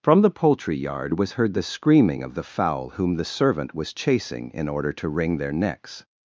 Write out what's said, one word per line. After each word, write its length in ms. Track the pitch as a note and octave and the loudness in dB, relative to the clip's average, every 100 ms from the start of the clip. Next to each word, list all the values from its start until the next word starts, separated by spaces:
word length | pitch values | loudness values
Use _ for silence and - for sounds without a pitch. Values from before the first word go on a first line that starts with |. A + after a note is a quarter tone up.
From 200 | - E3+ | 6 6
the 80 | G#3 | 6
poultry 440 | - D#3 C3+ - | 4 2 2 -2
yard 440 | D2 C#2 C#2 C#2 E2 | -4 -4 -6 -4 -2
was 140 | G2 | -2
heard 200 | - A2+ | 0 0
the 80 | F#2+ | 0
screaming 600 | - - D3+ D#3 G2 C2 | -6 -2 4 6 6 2
of 100 | C2 | -6
the 80 | C2+ | -8
fowl 480 | - - F2+ C#2 B1+ | -8 -2 -2 -2 -6
whom 220 | - F2+ E2 | -2 -2 -2
the 60 | |
servant 520 | E2+ - C#3 E2 C#2 | -4 0 0 2 -6
was 180 | D2+ D#2 | -6 -8
chasing 560 | - - B2 - B1 A#1+ | -4 0 0 -2 -10 -10
in 160 | - D2+ | -6 -4
order 240 | D2 D2 | -2 -4
to 140 | - E2 | -4 -4
wring 300 | D2+ E2 D#2+ | -2 -2 -2
their 140 | C#2+ | -2
necks. 540 | D#2 G2 C2 - - _ _ | -2 -2 -4 -16 -20 _ _